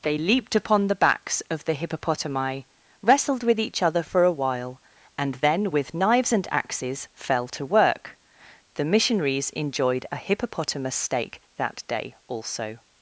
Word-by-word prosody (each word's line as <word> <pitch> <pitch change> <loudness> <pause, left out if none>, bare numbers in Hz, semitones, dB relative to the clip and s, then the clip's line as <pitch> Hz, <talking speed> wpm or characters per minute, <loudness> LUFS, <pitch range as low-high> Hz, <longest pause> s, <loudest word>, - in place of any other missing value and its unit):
They 150 -1 0
leaped 220 +10 +2
upon 210 -2 +3
the 200 - +1
backs - - +2
of 160 -2 -4
the 160 - +1
hippopotami, 140 -4 -3 0.3
wrestled 260 +2 +4
with 235 -1 +3
each 220 -3 -1
other 170 0 +3
for 175 +2 +2
a 180 - +6
while, 130 -4 -4 0.4
and 140 -2 -2
then 155 +9 +2
with 145 +1 -1
knives 235 +8 +3
and 200 -5 +2
axes 130 +2 -3
fell 125 -2 -1
to 140 - -7
work. - - +3 0.6
The 145 - -1
missionaries 160 - +2
enjoyed 130 -3 -1
a - - -3
hippopotamus 160 - -3
steak - - -2
that - - -4
day - - -5
also. 110 0 -6
155 Hz, 150 wpm, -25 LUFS, 135-200 Hz, 0.6 s, a